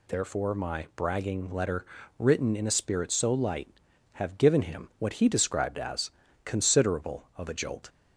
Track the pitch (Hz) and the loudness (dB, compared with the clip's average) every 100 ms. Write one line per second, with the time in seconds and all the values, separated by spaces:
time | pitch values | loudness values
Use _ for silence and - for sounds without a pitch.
0 | - 90 95 101 101 101 87 82 82 - | -6 -6 -4 -4 -2 -2 -2 -4 -6 -2
1 | 85 95 98 95 92 92 92 90 - - | -2 0 -2 -4 -4 -4 -2 -2 -6 -20
2 | - _ 117 151 117 104 107 - - 92 | -20 _ 2 4 2 0 0 -2 -2 -2
3 | 87 - 117 131 117 80 - _ _ _ | -2 0 0 2 0 -2 -8 _ _ _
4 | _ - 95 98 139 156 87 80 - _ | _ -8 -8 6 6 6 0 -8 -14 _
5 | 107 - 226 - - 80 64 - 123 64 | -6 2 4 4 2 0 -2 -4 -6 -6
6 | - _ _ _ - 110 - 147 113 82 | -8 _ _ _ -4 0 4 4 4 0
7 | 85 - - - 85 80 73 - - _ | -4 -10 -12 -12 -8 -6 -6 -8 -12 _
8 | _ | _